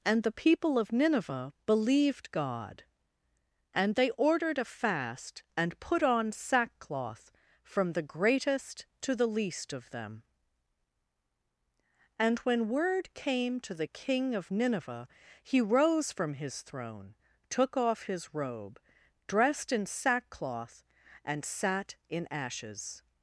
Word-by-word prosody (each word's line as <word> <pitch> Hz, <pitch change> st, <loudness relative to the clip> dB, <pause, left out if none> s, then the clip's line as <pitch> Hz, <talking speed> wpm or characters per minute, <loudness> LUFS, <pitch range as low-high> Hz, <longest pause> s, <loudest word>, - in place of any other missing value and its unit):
And 220 Hz, +3 st, +4 dB
the 225 Hz, -, +2 dB
people 320 Hz, +1 st, +4 dB
of 225 Hz, -1 st, -2 dB
Nineveh 225 Hz, -, +2 dB
believed 255 Hz, +6 st, +3 dB
God; 120 Hz, -8 st, -5 dB, 0.9 s
and 190 Hz, +4 st, +2 dB
they 255 Hz, +3 st, +4 dB
ordered 320 Hz, +4 st, +3 dB
a 255 Hz, -, +1 dB
fast 155 Hz, -, -3 dB
and 170 Hz, +1 st, 0 dB
put 345 Hz, -1 st, 0 dB
on 235 Hz, -6 st, +4 dB
sackcloth, 150 Hz, -, -2 dB, 0.3 s
from 190 Hz, -4 st, 0 dB
the 175 Hz, -, 0 dB
greatest 245 Hz, -, +1 dB
to 270 Hz, -, 0 dB
the 240 Hz, -1 st, +3 dB
least 215 Hz, -9 st, -3 dB
of 130 Hz, -3 st, -10 dB
them. 110 Hz, -2 st, -10 dB, 1.9 s
And 225 Hz, +1 st, +3 dB
when 235 Hz, -3 st, +1 dB
word 355 Hz, +8 st, 0 dB
came 250 Hz, -2 st, -1 dB
to 195 Hz, -5 st, -9 dB
the 160 Hz, -2 st, -3 dB
king 260 Hz, -, -1 dB
of 195 Hz, -2 st, -5 dB
Nineveh, 185 Hz, -, -1 dB, 0.3 s
he 265 Hz, -, +3 dB
rose 280 Hz, +7 st, +4 dB
from 160 Hz, -6 st, -3 dB
his 140 Hz, -2 st, -7 dB
throne, 110 Hz, -6 st, -12 dB, 0.3 s
took 260 Hz, +1 st, +2 dB
off 235 Hz, -4 st, +1 dB
his 170 Hz, -8 st, -6 dB
robe, 120 Hz, -9 st, -7 dB, 0.5 s
dressed 255 Hz, +7 st, +3 dB
in 215 Hz, -5 st, +1 dB
sackcloth, 180 Hz, -, -2 dB, 0.4 s
and 145 Hz, 0 st, -3 dB
sat 195 Hz, +3 st, -2 dB
in 170 Hz, +2 st, -4 dB
ashes. 120 Hz, -7 st, -7 dB
215 Hz, 125 wpm, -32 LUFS, -, 1.9 s, And